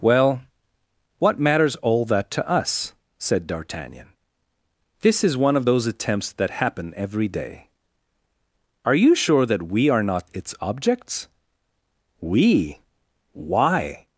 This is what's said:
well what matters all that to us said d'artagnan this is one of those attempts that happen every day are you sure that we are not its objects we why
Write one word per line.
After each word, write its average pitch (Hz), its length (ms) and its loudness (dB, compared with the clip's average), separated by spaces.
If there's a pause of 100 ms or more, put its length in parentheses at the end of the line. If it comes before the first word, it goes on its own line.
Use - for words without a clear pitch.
well 127 400 2 (760)
what 202 200 2
matters 147 380 2
all 117 280 0
that 104 260 0
to - 180 -6
us - 440 -4 (260)
said - 260 -2
d'artagnan 78 640 -10 (920)
this 214 220 2
is 156 140 0
one 139 180 2
of 127 120 0
those 123 220 2
attempts 104 460 -4
that 95 180 -2
happen 85 440 -6
every 104 320 -4
day 76 420 -10 (1160)
are 127 100 4
you 269 220 6
sure 139 280 2
that 104 180 0
we 107 260 0
are 117 140 2
not 92 300 -2
its - 280 -12
objects - 680 -4 (960)
we 98 600 0 (520)
why 92 760 -2 (100)